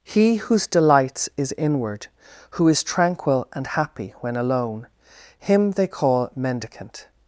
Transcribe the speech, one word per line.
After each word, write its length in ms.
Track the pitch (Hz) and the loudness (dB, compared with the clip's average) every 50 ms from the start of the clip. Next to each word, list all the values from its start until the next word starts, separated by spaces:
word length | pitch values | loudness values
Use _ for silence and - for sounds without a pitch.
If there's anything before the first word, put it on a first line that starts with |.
| _ | _
He 340 | - - 208 214 226 233 | -2 2 2 4 4 2
whose 300 | 208 - - 233 208 - | 0 0 0 0 0 0
delights 600 | - - 170 160 151 143 139 135 131 _ - - - _ | 2 2 4 6 6 6 6 4 2 _ -8 -10 -8 _
is 160 | - 139 131 - | -6 -6 -6 -4
inward, 500 | - 160 151 147 139 117 107 104 104 - - _ _ _ - - - - _ | -4 -2 0 0 0 -2 -4 -6 -8 -12 -20 _ _ _ -20 -20 -20 -20 _
who 160 | - - 170 | -2 2 2
is 160 | 160 156 - - | 2 2 2 -2
tranquil 640 | - - - 175 175 180 - - 151 135 127 - _ - | -4 0 0 0 0 0 -2 0 0 0 0 -2 _ -10
and 140 | 139 131 | -10 -8
happy 480 | - - 156 151 - _ - 104 98 - - | -4 -4 -4 -4 -4 _ -12 -12 -12 -12 -10
when 160 | - 120 120 | -8 -6 -4
alone 500 | 120 123 127 131 127 120 113 110 110 123 _ _ _ _ _ - - - - _ _ | -2 -2 0 0 -2 -2 -4 -8 -12 -14 _ _ _ _ _ -20 -20 -20 -20 _ _
him 320 | - - 202 202 208 202 190 | 0 2 2 2 2 2 0
they 140 | 196 190 | 0 -2
call 440 | 180 - - 151 135 127 123 123 120 - | -2 -2 -2 0 2 2 2 0 -4 -6
"mendicant."' 720 | 135 127 131 123 120 107 107 - - 95 113 - - - _ _ _ _ | -4 -4 -4 -4 -4 -6 -10 -14 -18 -18 -18 -18 -20 -20 _ _ _ _